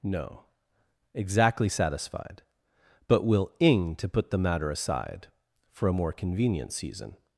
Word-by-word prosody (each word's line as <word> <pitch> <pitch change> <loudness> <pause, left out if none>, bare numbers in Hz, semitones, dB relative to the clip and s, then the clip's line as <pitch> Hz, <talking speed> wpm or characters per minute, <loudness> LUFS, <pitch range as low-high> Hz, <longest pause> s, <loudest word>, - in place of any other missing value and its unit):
No, 95 -3 -6 0.7
exactly 110 +2 +3
satisfied, - - -4 0.7
but - - +4
will 105 -4 +2
ing 105 - +5
to 95 +3 -5
put 110 +3 -2
the 100 - +1
matter 85 -5 0
aside 75 - -5 0.4
for - - -2
a 90 - +2
more 85 -3 -2
convenient 95 - -2
season. - - -8
95 Hz, 130 wpm, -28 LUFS, 90-110 Hz, 0.7 s, ing